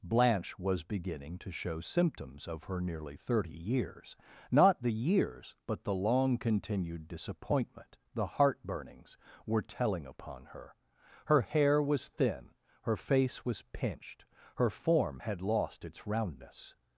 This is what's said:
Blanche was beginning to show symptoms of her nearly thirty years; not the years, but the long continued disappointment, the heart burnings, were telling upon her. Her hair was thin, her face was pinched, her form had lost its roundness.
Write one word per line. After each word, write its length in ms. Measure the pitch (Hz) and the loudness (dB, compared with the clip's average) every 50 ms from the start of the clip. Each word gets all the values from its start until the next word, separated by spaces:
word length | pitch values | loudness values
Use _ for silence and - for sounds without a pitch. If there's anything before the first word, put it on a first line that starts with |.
| - | -2
Blanche 540 | 85 110 120 123 123 110 92 82 - - | 2 4 6 6 6 4 2 -2 -6 -10
was 240 | - 90 98 95 87 | -4 0 0 0 0
beginning 560 | - - 104 95 82 92 80 71 69 76 90 | -2 -4 -4 -4 -2 -4 -6 -6 -6 -8 -8
to 140 | 90 - 101 | -8 -8 -8
show 280 | 87 - - 87 82 82 | -8 -6 -4 -4 -4 -4
symptoms 680 | - - - 170 180 160 - - 76 67 69 73 - | -6 -2 2 4 4 4 2 -2 -12 -10 -10 -12 -8
of 160 | 85 82 80 - | -8 -8 -8 -6
her 180 | - 92 90 | -4 -2 -2
nearly 340 | 90 90 82 80 78 71 73 | -2 -2 -2 -4 -6 -10 -10
thirty 400 | - - - 120 113 - - - | -10 -4 0 0 0 0 -2 -8
years; 600 | 82 82 101 127 131 - - - - - - - - - - - - - - | -8 -4 -2 0 0 0 -2 -6 -14 -18 -20 -20 -20 -20 -20 -20 -20 -4 2
not 320 | 120 139 170 196 - _ | 6 8 8 8 6 _
the 120 | 117 123 110 | 0 0 0
years, 600 | 110 120 156 202 196 113 76 62 64 - - - _ _ | 0 0 2 4 4 2 2 -2 -12 -18 -20 -20 _ _
but 160 | - 107 - _ | -6 -6 -4 _
the 100 | 104 98 | -2 0
long 460 | 92 95 107 120 131 131 131 123 117 | 2 2 2 4 4 4 2 0 0
continued 680 | - 117 110 101 - - 104 98 90 85 82 82 80 | 2 2 0 0 0 0 0 0 0 -2 -4 -8 -8
disappointment, 920 | 80 - 85 - - 82 _ - - 151 135 120 - _ - - _ - _ _ _ _ | -10 -10 -8 -6 -8 -8 _ -2 0 2 2 2 -2 _ -20 -20 _ -20 _ _ _ _
the 100 | 117 101 | -4 -4
heart 380 | 92 - - 143 139 - _ - | -2 2 2 2 2 2 _ -6
burnings, 520 | - 92 78 69 64 65 65 - - - _ _ - - - - | -6 -4 -4 -6 -10 -16 -18 -18 -20 -20 _ _ -20 -20 -14 -4
were 160 | - 110 113 | 0 0 0
telling 460 | 104 - - - 123 113 98 85 71 | 0 -2 -4 0 0 0 0 0 -4
upon 380 | 65 65 - - - 67 65 - | -8 -12 -12 -10 -10 -10 -10 -12
her. 280 | - - 67 60 - - _ _ _ _ _ _ - - - _ | -14 -14 -14 -14 -14 -18 _ _ _ _ _ _ -20 -20 -20 _
Her 160 | - 151 143 | 2 2 2
hair 420 | - - - 156 147 143 147 151 147 | 2 2 2 2 4 4 4 2 2
was 260 | 143 147 135 - - | 0 0 -2 -2 -10
thin, 400 | _ - 139 113 82 67 60 - _ _ _ _ _ _ | _ 2 2 2 2 -2 -10 -16 _ _ _ _ _ _
her 160 | _ 117 110 | _ -2 -2
face 480 | - - - 135 131 135 127 - - - | -2 0 2 4 4 4 2 -2 -4 -4
was 160 | 123 113 - - _ - | -4 -4 -4 -8 _ -6
pinched, 520 | - - 110 92 - - - - _ - _ _ - - - _ | -4 -4 -4 -4 -6 -14 -18 -20 _ -20 _ _ -20 -20 -16 _
her 160 | - 127 113 | 0 0 0
form 480 | - - - 165 170 151 110 78 67 | 0 -2 0 2 4 4 2 0 -4
had 240 | 65 - 110 104 87 | -6 -4 -4 -4 -2
lost 420 | 92 101 110 107 87 - - - - | 0 0 2 0 0 -2 -6 -12 -12
its 240 | 80 - - - | -12 -12 -10 -6
roundness. 680 | 104 104 113 113 90 71 64 65 - - - - - - _ _ _ _ | -2 -2 -2 -2 -2 -4 -8 -14 -18 -18 -18 -20 -20 -20 _ _ _ _